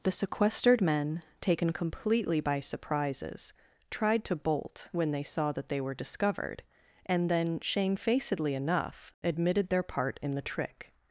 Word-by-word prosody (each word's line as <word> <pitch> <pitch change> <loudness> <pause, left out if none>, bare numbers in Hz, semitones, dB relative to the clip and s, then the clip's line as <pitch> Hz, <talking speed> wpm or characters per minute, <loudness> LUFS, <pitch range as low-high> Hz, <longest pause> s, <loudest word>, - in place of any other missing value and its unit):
The 190 - +3
sequestered 210 +5 +5
men, 155 -1 +1 0.2
taken 170 -2 +2
completely 175 +1 0
by 145 -2 0
surprises, 140 0 -2 0.4
tried 215 0 +1
to 180 - 0
bolt 155 -1 -3
when 165 -3 +1
they 145 -1 -2
saw 150 0 0
that 140 -1 -7
they 140 - -1
were 135 0 -3
discovered, 205 +8 -2 0.4
and 175 -1 +2
then, 165 -1 +1
shamefacedly 195 - +1
enough, 155 +7 -2
admitted 175 +3 +1
their 185 0 +3
part 135 -5 -3
in 145 - -2
the 140 0 -2
trick. - - -6
170 Hz, 145 wpm, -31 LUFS, 150-190 Hz, 0.4 s, sequestered